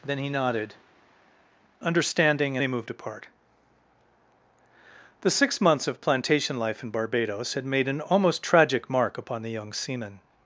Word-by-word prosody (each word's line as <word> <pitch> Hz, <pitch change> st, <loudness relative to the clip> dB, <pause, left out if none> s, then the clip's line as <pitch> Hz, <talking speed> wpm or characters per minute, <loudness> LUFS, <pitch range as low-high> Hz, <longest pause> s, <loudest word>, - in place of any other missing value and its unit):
Then 140 Hz, 0 st, -3 dB
he 140 Hz, +1 st, -4 dB
nodded 125 Hz, -6 st, -2 dB, 1.1 s
understanding 150 Hz, -4 st, +2 dB
they 140 Hz, -, +1 dB
moved 120 Hz, -3 st, -5 dB
apart. -, -, -11 dB, 2.0 s
The -, -, +3 dB
six 280 Hz, -5 st, +3 dB
months 160 Hz, -8 st, +4 dB
of -, -, -5 dB
plantation 145 Hz, 0 st, +1 dB
life 110 Hz, +1 st, -4 dB
in 115 Hz, -, -9 dB
Barbados 115 Hz, 0 st, -2 dB
had 140 Hz, -1 st, -5 dB
made 135 Hz, 0 st, 0 dB
an 140 Hz, +2 st, -3 dB
almost 175 Hz, 0 st, +2 dB
tragic 150 Hz, -7 st, +4 dB
mark 125 Hz, -4 st, 0 dB
upon 115 Hz, -3 st, -8 dB
the 115 Hz, -, -8 dB
young 105 Hz, -1 st, -9 dB
seaman. 110 Hz, -6 st, -7 dB
135 Hz, 145 wpm, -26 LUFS, 115-150 Hz, 2.0 s, months